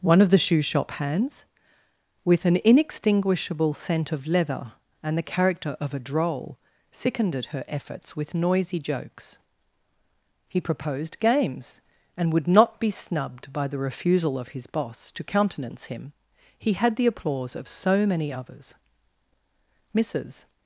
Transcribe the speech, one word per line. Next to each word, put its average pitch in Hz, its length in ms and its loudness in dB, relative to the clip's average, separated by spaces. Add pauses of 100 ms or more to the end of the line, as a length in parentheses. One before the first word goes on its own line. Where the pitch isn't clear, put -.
One 170 200 8
of 190 100 6
the 185 80 8
shoe 156 240 4
shop - 280 0
hands, 160 540 -4 (800)
with 175 200 4
an 175 120 6
inextinguishable 196 1160 4
scent 160 360 -2
of 139 140 -4
leather 170 460 0 (320)
and 156 120 -2
the 165 80 -2
character 180 560 0
of 139 140 -4
a 139 60 -4
droll, 139 580 -4 (320)
seconded 185 580 -2
her 135 200 -6
efforts - 480 -10
with 151 180 -6
noisy 180 460 0
jokes. - 580 -8 (1120)
He 185 100 -2
proposed 156 600 -4
games, 220 640 0 (360)
and 170 160 0
would 160 140 2
not 202 320 4
be 220 100 0
snubbed 135 640 -8
by 143 140 -2
the 135 100 -6
refusal 139 640 0
of 123 100 -10
his 123 160 -10
boss 123 460 -8
to - 120 -12
countenance 190 600 -2
him, 120 280 -10 (440)
he 220 160 0
had 220 220 0
the 247 100 0
applause 139 500 -2
of - 140 -10
so 202 380 0
many 156 260 -2
others. 127 400 -14 (1200)
Missus. 185 540 -4 (180)